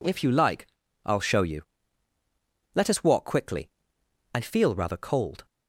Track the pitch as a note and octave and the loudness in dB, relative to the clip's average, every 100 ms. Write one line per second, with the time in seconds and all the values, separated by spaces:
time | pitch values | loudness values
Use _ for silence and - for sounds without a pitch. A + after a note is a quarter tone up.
0 | E3+ F#3+ C#3 C3 C#3 E2 - _ _ _ | -4 -2 0 2 2 0 -14 _ _ _
1 | - G#2 - G#2+ F2 D2+ - _ _ _ | -4 -2 2 2 0 -4 -12 _ _ _
2 | _ _ _ _ _ _ _ F3+ G3+ G#3 | _ _ _ _ _ _ _ -2 0 2
3 | E3+ B2 - - - D#2 - _ _ _ | 4 4 2 -4 -2 -8 -8 _ _ _
4 | _ _ _ B2 - A3+ F#3+ F#2+ E2+ F2 | _ _ _ -6 -2 0 2 0 -4 -6
5 | - C#3 F#2 - - _ | -4 -2 -2 -8 -20 _